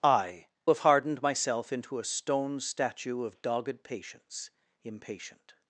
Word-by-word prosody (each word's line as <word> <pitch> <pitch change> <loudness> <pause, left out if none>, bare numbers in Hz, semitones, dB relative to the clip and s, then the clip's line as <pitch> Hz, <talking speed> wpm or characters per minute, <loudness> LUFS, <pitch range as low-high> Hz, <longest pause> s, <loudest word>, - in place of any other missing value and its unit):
I, 90 -2 +4 0.2
have 160 - +7
hardened 145 -1 +5
myself 135 -4 0
into 125 -3 -5
a - - -5
stone 140 0 -1
statue 125 -1 -3
of 95 -5 -9
dogged 120 +3 -3
patience, - - -10 0.3
impatient!" 110 -2 -13
130 Hz, 125 wpm, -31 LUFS, 115-140 Hz, 0.3 s, have